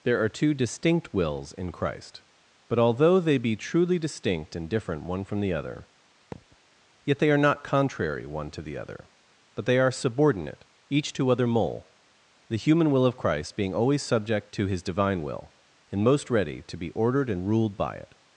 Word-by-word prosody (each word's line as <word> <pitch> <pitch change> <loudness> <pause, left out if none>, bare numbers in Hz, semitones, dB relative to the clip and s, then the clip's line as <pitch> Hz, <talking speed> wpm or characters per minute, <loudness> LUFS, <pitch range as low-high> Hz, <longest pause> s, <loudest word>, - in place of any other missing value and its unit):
There 120 -3 +2
are 110 - +2
two 150 +6 +1
distinct 155 +6 0
wills 75 -7 -2
in 90 -2 -8
Christ 75 - -8 0.4
But 115 - 0
although 150 +11 +6
they 155 -6 +3
be 115 -3 -1
truly 175 - +1
distinct 95 - -4
and 80 -2 -8
different 90 -9 -4
one 90 +3 -5
from 100 +1 -5
the 100 -3 -1
other, 70 -6 -7 1.2
yet 140 -1 0
they 155 -2 +5
are 145 - +5
not 145 0 +3
contrary 135 - -1
one 75 +1 -8
to 85 - -11
the 75 -2 -10
other, - - -12 0.5
but - - -7
they 125 0 +4
are 130 0 +5
subordinate 130 - 0 0.2
each 145 +1 0
to 135 -3 +1
other; 125 0 +3
mole 115 -2 -1 0.6
the 115 - -2
human 155 +7 +4
will 130 -2 +5
of 125 - +1
Christ - - -2
being 95 -3 -2
always 135 +5 +2
subject 110 -4 -1
to 105 - -1
His 95 -3 -3
divine 100 -2 0
will, 70 - -9 0.4
and 100 +2 -1
most 140 +4 +3
ready 65 - 0
to - - -12
be - - -8
ordered 125 +3 +1
and 90 -1 -3
ruled 110 -2 +1
by - - -3
it. - - -16
115 Hz, 190 wpm, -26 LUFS, 95-140 Hz, 1.2 s, although